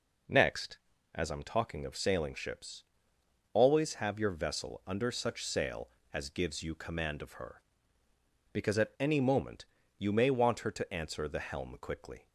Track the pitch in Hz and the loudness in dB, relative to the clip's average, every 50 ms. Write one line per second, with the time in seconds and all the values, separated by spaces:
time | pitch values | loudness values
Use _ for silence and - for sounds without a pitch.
0 | _ _ _ _ _ - 101 131 104 71 - - - - - _ _ _ _ _ | _ _ _ _ _ 4 6 6 6 6 2 -4 -10 -10 -14 _ _ _ _ _
1 | _ _ - - 82 78 76 71 71 - - 113 117 - - 76 71 67 - - | _ _ -4 -4 -2 -2 -2 -6 -8 -2 -2 -2 -2 -2 -6 -8 -8 -8 -6 -2
2 | - 101 95 87 78 69 67 - - - - _ - - - - _ _ _ _ | 0 0 2 2 0 -4 -6 -8 -8 -8 -8 _ -12 -16 -16 -16 _ _ _ _
3 | _ _ _ _ _ _ _ _ _ _ _ 104 120 135 151 156 156 151 - - | _ _ _ _ _ _ _ _ _ _ _ 6 8 8 8 4 2 0 -4 -2
4 | 110 104 101 107 107 104 90 78 85 76 67 - - 62 57 - _ - 95 101 | -2 -2 0 0 0 0 0 0 -2 -2 -2 -4 -8 -8 -12 -12 _ -6 -4 -2
5 | 117 123 120 - - 120 - - - - - 95 76 64 58 57 58 _ _ _ | -2 -2 -2 -2 -4 -4 -4 -4 -8 -2 0 0 0 0 -4 -8 -10 _ _ _
6 | _ _ - 78 71 73 _ - 90 82 76 - - 80 80 - - - 85 82 | _ _ -6 -6 -6 -4 _ -2 -2 -2 -2 -6 -6 -6 -8 -6 -8 -6 -4 -2
7 | 80 78 76 71 76 71 - - 60 58 - - _ _ _ _ _ _ _ _ | -2 -2 -4 -6 -10 -12 -10 -12 -12 -12 -12 -20 _ _ _ _ _ _ _ _
8 | _ _ _ _ _ _ _ _ _ _ _ 107 - - 98 110 107 - _ _ | _ _ _ _ _ _ _ _ _ _ _ -2 0 2 4 4 2 2 _ _
9 | 135 151 156 143 127 127 135 123 71 60 58 - - _ _ _ _ _ _ _ | 0 2 2 4 4 4 4 2 0 -2 -12 -16 -18 _ _ _ _ _ _ _
10 | 98 104 101 113 123 139 135 120 120 120 110 - - 113 - - - - 98 85 | 0 2 4 4 4 4 6 4 4 4 4 2 -4 -6 -4 -4 -6 -4 -4 -6
11 | 80 - - - 76 76 82 78 - - - 69 65 64 62 - - - - - | -4 -6 -4 -4 -4 -4 -4 -6 -6 -4 -6 -6 -6 -8 -10 -12 -6 -8 -8 -8
12 | - - 64 - _ _ | -8 -16 -16 -16 _ _